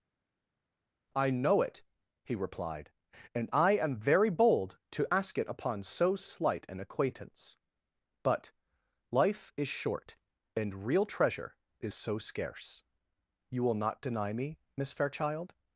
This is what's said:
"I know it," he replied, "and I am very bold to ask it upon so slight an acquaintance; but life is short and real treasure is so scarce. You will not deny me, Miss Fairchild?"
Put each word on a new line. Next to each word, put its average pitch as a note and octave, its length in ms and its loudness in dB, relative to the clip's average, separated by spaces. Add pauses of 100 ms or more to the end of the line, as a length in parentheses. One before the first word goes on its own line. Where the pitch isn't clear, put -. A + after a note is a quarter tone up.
(1160)
"I C3+ 140 4
know C3+ 320 4
it," - 220 -4 (420)
he A#2+ 100 0
replied, E2+ 560 -4 (420)
"and A#2 200 -2
I F#3 240 4
am C#3+ 200 0
very D#3 300 4
bold D#3 500 2 (120)
to - 200 -2
ask F#3+ 280 0
it A#2+ 100 0
upon A2+ 360 -4
so F#3 320 0
slight C3+ 520 -2
an F#2+ 140 -8
acquaintance; - 760 -4 (680)
but - 280 2 (600)
life E3+ 460 2
is C#3+ 100 -2
short - 480 -4 (400)
and G2+ 300 -2
real E3+ 180 4
treasure - 540 0 (240)
is G#2+ 120 -4
so A2 280 -4
scarce. - 640 -8 (680)
You B2 140 -2
will A#2+ 100 2
not G#2+ 260 -2
deny A2 320 -2
me, C3+ 280 -6 (160)
Miss C3+ 160 -4
Fairchild?" D3+ 640 -4 (200)